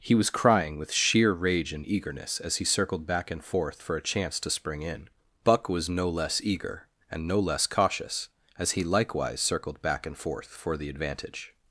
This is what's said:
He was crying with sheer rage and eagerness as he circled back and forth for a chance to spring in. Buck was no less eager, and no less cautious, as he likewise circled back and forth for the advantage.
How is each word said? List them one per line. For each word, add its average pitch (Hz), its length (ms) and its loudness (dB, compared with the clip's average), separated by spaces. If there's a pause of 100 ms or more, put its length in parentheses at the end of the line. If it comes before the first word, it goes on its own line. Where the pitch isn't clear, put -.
He 120 120 6
was 104 160 4
crying 82 480 4
with 76 120 -6
sheer 113 400 4
rage 87 420 0
and 76 140 -8
eagerness 76 520 -4
as - 160 -2
he - 100 -4
circled 92 400 0
back 87 240 -2
and 82 140 -8
forth 80 360 -2
for - 160 -4
a - 60 -4
chance 92 380 -2
to - 100 -6
spring 76 320 -4
in. - 280 -8 (340)
Buck - 260 4
was 87 200 0
no 90 200 0
less 82 340 -2
eager, - 440 -4 (240)
and 82 160 -4
no 95 120 2
less 82 280 2
cautious, - 600 0 (300)
as 87 140 0
he 95 120 0
likewise 82 580 0
circled 80 420 -2
back 76 240 -2
and 71 100 -10
forth - 300 -6
for - 280 -4
the 73 140 -6
advantage. 71 640 -8 (160)